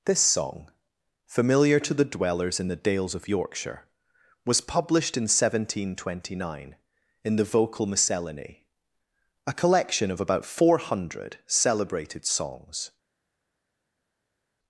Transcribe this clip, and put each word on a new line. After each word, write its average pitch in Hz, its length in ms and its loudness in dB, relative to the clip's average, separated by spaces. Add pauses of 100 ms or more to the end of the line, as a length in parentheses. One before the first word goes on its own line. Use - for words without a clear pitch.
THIS 196 160 2
song, - 500 0 (560)
familiar 143 540 4
to - 120 -4
the 139 160 2
dwellers 90 500 0
in 90 100 -2
the 87 140 -4
dales 95 320 0
of 90 140 -8
Yorkshire, - 580 -4 (600)
was 123 160 2
published 165 560 0
in 113 100 -2
seventeen 107 680 0
twenty 90 440 -8
nine, 71 380 -8 (460)
in 107 140 0
the 107 80 4
Vocal 113 420 2
Miscellany; 87 800 -4 (800)
a 143 60 -4
collection 175 580 2
of 90 80 -4
about 95 280 0
four 170 320 4
hundred 82 580 -6 (100)
celebrated 98 760 -2
songs. - 680 -6 (1800)